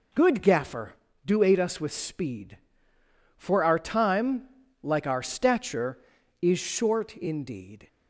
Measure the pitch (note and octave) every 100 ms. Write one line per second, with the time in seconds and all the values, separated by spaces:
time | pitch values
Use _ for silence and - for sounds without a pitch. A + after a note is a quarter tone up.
0 | _ - F4+ A#3+ G3+ E3 C3+ A#2+ G#2 _
1 | _ _ C#3 G#3+ F#3+ F#3+ F3+ - D3+ -
2 | - - D#3 A#2 F2+ - _ _ _ _
3 | _ _ _ _ - F#3+ E3 E3 - A3
4 | G#3+ F#3+ B3 B3+ - _ _ _ C#3+ D3+
5 | C#3 B2+ - - B3+ B3 - A#2+ B2 C3
6 | _ _ _ _ F3 F3+ - - A3+ A3
7 | G#3 - D#3+ D3+ C3+ G2+ F#2 G#2 - _